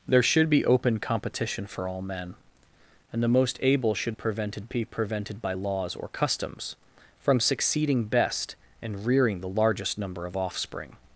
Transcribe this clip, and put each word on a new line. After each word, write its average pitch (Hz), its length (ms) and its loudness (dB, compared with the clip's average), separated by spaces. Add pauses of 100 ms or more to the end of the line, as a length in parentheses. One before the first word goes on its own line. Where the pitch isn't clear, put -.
There 127 160 6
should 160 260 4
be 151 160 4
open 127 320 4
competition 110 680 -4
for 92 220 -6
all 92 140 -4
men; 92 320 -6 (800)
and 117 100 0
the 117 40 2
most 127 340 4
able 131 320 2
should 110 240 -4
prevented 104 580 -4
be 120 160 -2
prevented 107 560 -4
by 95 140 -2
laws 95 420 -2
or - 140 -8
customs - 680 -4 (480)
from 131 160 4
succeeding 139 640 0
best 110 520 0 (260)
and 104 240 -6
rearing 120 360 4
the 92 60 -6
largest 101 500 0
number 92 280 -4
of 90 100 -8
offspring. 92 600 -4 (180)